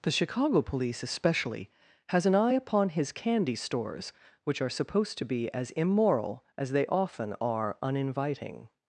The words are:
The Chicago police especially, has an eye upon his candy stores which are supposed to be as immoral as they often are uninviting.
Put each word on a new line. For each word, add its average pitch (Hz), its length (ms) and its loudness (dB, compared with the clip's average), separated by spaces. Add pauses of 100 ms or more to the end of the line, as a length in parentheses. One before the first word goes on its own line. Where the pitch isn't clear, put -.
The 165 80 2
Chicago 220 520 2
police 127 400 -4
especially, 117 640 -2 (400)
has 180 160 2
an 190 80 6
eye 220 200 4
upon 214 380 2
his 151 220 -2
candy 202 440 0
stores - 580 -6 (320)
which 143 160 0
are 127 80 0
supposed - 480 -2
to - 80 -4
be 117 280 -2
as 127 180 -4
immoral 160 760 2 (120)
as 131 140 -4
they 139 140 4
often 123 560 -2
are 110 400 0
uninviting. 135 880 -4 (180)